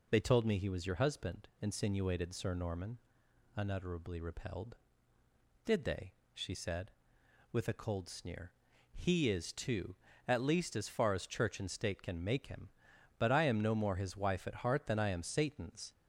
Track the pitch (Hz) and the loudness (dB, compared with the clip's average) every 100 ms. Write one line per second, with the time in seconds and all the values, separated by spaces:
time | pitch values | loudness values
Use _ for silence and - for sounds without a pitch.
0 | _ 110 - 123 110 101 98 92 90 85 | _ 2 6 4 6 2 0 -2 -2 2
1 | 147 - 92 85 - _ 104 - 107 98 | 2 0 -6 -8 -14 _ -4 0 0 2
2 | 92 87 87 90 98 87 87 85 98 120 | 2 0 -2 -4 -4 -2 -2 -2 -6 -8
3 | _ _ _ _ _ - 101 95 90 87 | _ _ _ _ _ -4 -2 -2 -4 -6
4 | 87 85 82 - 90 87 110 - _ _ | -6 -6 -6 -6 -8 -8 -10 -14 _ _
5 | _ _ _ _ _ _ - 214 120 73 | _ _ _ _ _ _ 0 0 2 -4
6 | 95 _ _ - - 92 - 85 95 _ | -6 _ _ -10 -8 -6 -4 -4 -6 _
7 | _ _ _ _ _ 120 113 - - 98 | _ _ _ _ _ -2 0 -4 -2 -2
8 | 87 - 90 87 87 _ _ _ _ - | -4 -10 -8 -10 -12 _ _ _ _ -2
9 | - 175 131 92 - - - 107 - - | 2 4 4 2 -2 -6 -2 -2 -2 -10
10 | - - - 120 135 170 165 110 - - | -18 -10 0 2 4 2 2 -4 -4 2
11 | 113 95 - - 113 - 95 - 107 92 | 4 4 -2 0 0 0 -6 -2 -2 -2
12 | - 87 90 135 - - 95 - - - | -4 -4 0 -2 -2 -12 -14 -20 -20 -20
13 | - _ 113 139 156 107 110 110 104 92 | -20 _ 4 6 6 4 4 4 2 2
14 | 95 98 98 95 - - 123 139 - 107 | -2 0 0 0 -4 -2 0 0 2 2
15 | 104 87 85 - 151 - - - - _ | 2 0 -2 0 0 -2 -10 -10 -14 _